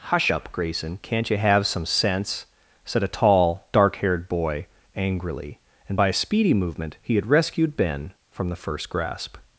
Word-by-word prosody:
"Hush - - +3
up, - - -2
Grayson, 85 0 -4
can't 115 0 -2
you 110 - +2
have 100 -1 +4
some 85 -5 -2
sense?" 100 +2 0 0.4
said - - -1
a - - -2
tall, 90 -3 +4
dark 100 -1 +5
haired 90 -2 -1
boy, 80 -4 -3 0.3
angrily, 90 -6 -5 0.3
and 100 - -4
by 100 0 +4
a 95 - +2
speedy 215 -3 +3
movement 80 -5 -3
he 115 - -2
had 105 0 +1
rescued 155 +2 +3
Ben 70 -4 -2 0.2
from 90 - -5
the 90 - -5
first - - -7
grasp. - - -5
95 Hz, 175 wpm, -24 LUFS, 85-105 Hz, 0.4 s, dark